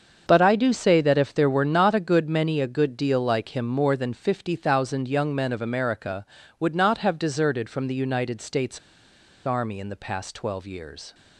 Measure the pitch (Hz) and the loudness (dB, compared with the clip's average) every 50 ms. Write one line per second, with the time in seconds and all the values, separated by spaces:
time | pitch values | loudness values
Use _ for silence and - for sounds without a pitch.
0 | _ _ _ _ _ - 170 170 180 196 220 208 247 262 226 - - 202 175 160 | _ _ _ _ _ 4 6 6 8 6 4 4 2 0 0 2 4 4 4 6
1 | 147 147 139 143 139 - - - 147 139 131 139 139 147 156 170 185 208 214 214 | 6 4 4 2 2 0 2 2 2 4 4 2 2 2 2 4 4 4 2 0
2 | 170 160 175 165 160 151 160 156 160 160 156 147 135 123 123 147 147 139 123 117 | 0 2 2 2 2 2 -2 0 0 0 0 0 -2 -2 2 0 0 0 0 -4
3 | 143 139 135 127 123 123 117 113 - - - 135 120 117 127 139 147 143 139 127 | 0 0 2 2 2 2 0 0 -2 -4 -4 -4 -2 -2 0 0 2 2 2 0
4 | 131 123 117 - - 196 190 - - 175 170 160 - 160 135 135 131 127 143 135 | -2 -6 -6 -4 -4 -4 -4 -2 -4 -6 -6 -2 0 0 2 2 0 -2 -4 -6
5 | 131 123 135 143 147 151 143 139 135 127 123 107 117 113 120 127 131 120 110 - | -4 -2 -2 -2 0 -2 -2 -2 -2 -2 -2 -4 -4 -4 -4 -2 -2 -2 -4 -4
6 | - 98 95 98 101 _ - - - - _ _ 160 170 156 175 185 202 220 - | -6 -8 -8 -8 -12 _ -20 -20 -20 -20 _ _ -4 -2 0 2 2 2 2 2
7 | - 202 165 156 165 156 135 147 156 147 127 120 113 - - 139 135 131 131 131 | 0 -2 -2 0 -4 -4 0 0 0 0 0 -2 -6 -6 -6 -6 -4 -4 -2 -2
8 | 131 131 131 123 123 120 120 110 - - - 143 131 123 - - _ _ _ _ | -2 -2 -2 -2 -2 -4 -6 -10 -10 -4 -2 -2 -2 -2 -8 -14 _ _ _ _
9 | _ _ _ _ _ _ _ _ _ 135 123 123 120 110 101 98 98 101 98 _ | _ _ _ _ _ _ _ _ _ -4 -2 -2 -4 -4 -6 -8 -10 -10 -12 _
10 | - - 104 95 95 - - - - 110 98 95 90 101 92 90 80 73 73 - | -8 -8 -8 -8 -8 -12 -14 -8 -8 -6 -6 -6 -10 -12 -12 -12 -12 -14 -16 -18
11 | - - - _ _ _ _ | -20 -20 -20 _ _ _ _